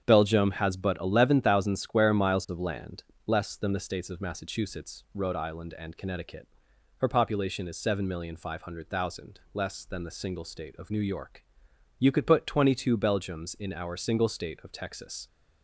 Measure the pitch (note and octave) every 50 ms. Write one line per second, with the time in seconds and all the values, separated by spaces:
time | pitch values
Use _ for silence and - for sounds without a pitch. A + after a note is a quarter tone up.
0 | _ - A2+ G#2 G#2 G2+ A2 G#2 G2+ G2+ F#2+ - G#2 G2 F#2+ F#2+ F#2+ G2+ F2+ -
1 | F#2 F#2+ G2+ A#2 B2 B2+ D3 C3+ - A#2 G2+ G2+ F#2+ G2+ G2 - - - - A2+
2 | A2 G#2+ G#2+ G#2 G2 F#2+ F#2+ F#2+ - - F2+ E2 F2+ F2 D2 A#1 - - - -
3 | _ _ _ _ _ - A2 G#2 G#2 - - - - G2+ G2 F#2+ - - G2 F#2
4 | F2+ - F#2 E2+ F#2+ F2 E2 - - - - A#2+ G#2+ - - D#2+ D#2+ - - -
5 | _ _ - G2 F#2+ F#2 F2 E2 D#2 D#2+ D#2+ E2+ E2 E2+ - - E2 D#2+ E2 -
6 | - F#2+ F2+ E2 - - - - - _ _ _ _ _ _ _ _ _ _ _
7 | - A#2+ - B2 A#2 G#2+ A2 G2+ G2 F#2 - - F#2+ E2+ E2 - - A2+ G#2 G2
8 | G2 F#2 F2+ F2 E2+ E2 E2 E2 - F2 E2 E2 - F2+ E2+ E2 D#2+ _ - F#2
9 | F2+ F2 - - - - F#2 - _ _ _ G#2 G2 F#2 - - - - - F2
10 | E2+ E2 - - - G2 F#2 E2+ E2+ - - - D#2+ - - - - - G#2+ G#2+
11 | G#2 G2 F#2+ D2+ C2+ - _ - _ _ _ _ - _ _ _ _ _ _ _
12 | B2 C3+ C3+ D3+ C3+ - D#3+ - - - - D3 C#3 C3+ C3 - - B2+ A#2+ G#2
13 | G#2 G#2+ G2+ G2 - - F2 D#2+ E2 - - - G#2 G2 F2 D#2+ F2 F2 F2 -
14 | - - A#2 A2+ A#2 G#2+ - - F2+ E2 D2+ - - F#2+ - - F2+ F2+ - -
15 | - - - - - _ _ _ _ _ _ _